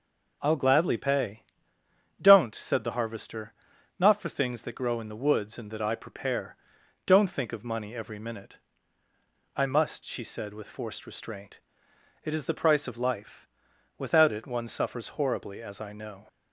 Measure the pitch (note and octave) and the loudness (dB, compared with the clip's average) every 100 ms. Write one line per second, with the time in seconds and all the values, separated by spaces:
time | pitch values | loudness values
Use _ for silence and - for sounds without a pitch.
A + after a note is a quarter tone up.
0 | _ _ _ _ C#3+ D#3 C3 C#3 E3+ A#2 | _ _ _ _ 0 2 6 6 4 0
1 | C#3 C#3+ G#2+ G#2+ _ _ _ _ _ _ | 0 0 -2 -6 _ _ _ _ _ _
2 | _ _ F#3+ G3 A#2 - - C3+ A2+ A#2+ | _ _ 10 10 8 -6 -2 -2 0 -2
3 | A2+ A2 - A2+ G#2+ _ _ _ _ _ | -4 -4 -8 -8 -10 _ _ _ _ _
4 | F#3 G#3 D#3+ - B2+ A#2+ - - B2+ A#2 | 4 4 -2 -2 -2 -2 -8 -4 -2 -2
5 | A2 G#2+ C#3+ C3 G#2 - G#2 G#2+ G#2+ A2+ | -4 -2 2 2 0 -10 -10 -4 -2 -4
6 | - - C3 A#2+ G2 - _ _ _ _ | -8 -6 -4 -4 -6 -16 _ _ _ _
7 | - F#3+ G3 - A#2+ G#2+ A#2+ A2+ G#2 A#2 | 4 4 4 -2 -4 -6 -4 -4 -4 -8
8 | A2 G#2+ A2+ A2 G2+ - _ _ _ _ | -8 -8 -8 -8 -12 -20 _ _ _ _
9 | _ _ _ _ _ - C3+ C#3+ D3 - | _ _ _ _ _ -4 2 2 2 -4
10 | - - A2+ - G#2+ G#2 G#2 - A2+ - | -10 -8 -6 -6 -6 -8 -12 -8 -6 -6
11 | - - - G2+ G2+ - _ _ _ _ | -8 -10 -8 -10 -12 -20 _ _ _ _
12 | _ _ - D#3 C#3+ D#3 D#3+ D3+ - A#2 | _ _ -4 -4 -4 0 2 2 0 -2
13 | B2 G#2+ - - _ _ _ _ _ _ | -2 -2 -8 -20 _ _ _ _ _ _
14 | C3 D#3+ D#3 A2 B2+ A#2+ A#2 - B2 B2 | 2 4 4 2 -4 -4 -4 -2 -2 -2
15 | - - C#3 A2 G2+ G2+ A2+ G2+ G#2 G#2 | -8 -2 -2 -2 -4 -10 -10 -10 -10 -8
16 | G#2+ G2 G#2 _ _ | -12 -12 -18 _ _